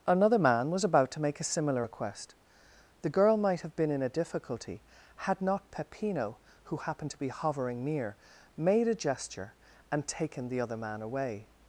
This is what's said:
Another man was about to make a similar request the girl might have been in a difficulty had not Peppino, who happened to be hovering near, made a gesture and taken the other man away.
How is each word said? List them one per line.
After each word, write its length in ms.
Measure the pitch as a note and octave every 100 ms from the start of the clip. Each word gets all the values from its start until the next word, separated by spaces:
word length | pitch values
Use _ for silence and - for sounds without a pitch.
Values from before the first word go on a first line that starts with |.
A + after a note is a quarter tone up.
| -
Another 320 | F3+ G#3 A3+
man 320 | C#3+ A#2 C#3
was 120 | F#3
about 280 | F#3 D#3 C3
to 80 | D#3
make 200 | D3 D3
a 40 |
similar 400 | D3+ - D3+ B2+
request 560 | A#2 - A2 - - - _ - - - - _
the 80 | D#3+
girl 260 | F#3 G#3 A3
might 240 | G3+ F3+
have 160 | E3 -
been 140 | D#3
in 100 | C#3+
a 60 | C3
difficulty 760 | D#3+ E3+ D#3+ - A#2+ - F2 - - - -
had 240 | - F#3+
not 300 | F#3+ G3 -
Peppino, 680 | - D3+ - G#3+ E3+ G#2+ - - -
who 140 | - D#3
happened 340 | - D3+ D3
to 80 | -
be 100 | C3+
hovering 560 | - D#3+ C#3+ B2 A#2+
near, 320 | C3+ D3+ A2 G#2 - - - -
made 300 | E3 A3 A#3
a 80 |
gesture 600 | A3 D3 C3 - - G2 _ - - _
and 160 | D3+ C#3+
taken 420 | - D#3 - B2
the 100 | B2+
other 180 | A#2+ A2+
man 260 | A2 G#2+
away. 460 | A2 C3+ C3+ G2+ G#2 _